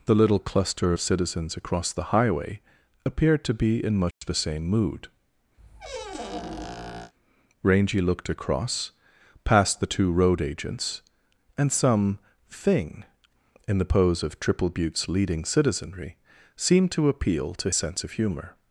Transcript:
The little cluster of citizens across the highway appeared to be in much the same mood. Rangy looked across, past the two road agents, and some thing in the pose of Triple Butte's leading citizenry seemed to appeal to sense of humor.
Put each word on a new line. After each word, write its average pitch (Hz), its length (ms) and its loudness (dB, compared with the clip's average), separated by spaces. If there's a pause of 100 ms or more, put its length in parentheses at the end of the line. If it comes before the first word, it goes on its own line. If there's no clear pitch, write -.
The 113 100 4
little 107 240 6
cluster - 540 0
of 87 100 2
citizens 87 560 -2
across - 360 -4
the - 220 -4
highway 104 460 0 (440)
appeared 156 400 2
to 123 100 -2
be 113 300 0
in 104 140 0
much 87 280 -2
the - 80 -4
same 78 300 -4
mood. 98 440 0 (2500)
Rangy 98 360 2
looked 90 300 -2
across, - 640 -4 (500)
past - 380 4
the 95 60 -2
two 92 260 0
road 90 280 4
agents, 78 600 -8 (560)
and 143 140 0
some 104 480 2 (300)
thing 147 540 -2 (640)
in 101 100 2
the 92 80 2
pose 90 380 4
of 78 160 -6
Triple 92 300 0
Butte's 82 400 -4
leading 87 340 0
citizenry 95 760 -2 (380)
seemed 180 380 2
to 151 160 2
appeal 82 460 -2
to - 200 -4
sense 85 280 -4
of - 100 -10
humor. 98 440 -4 (140)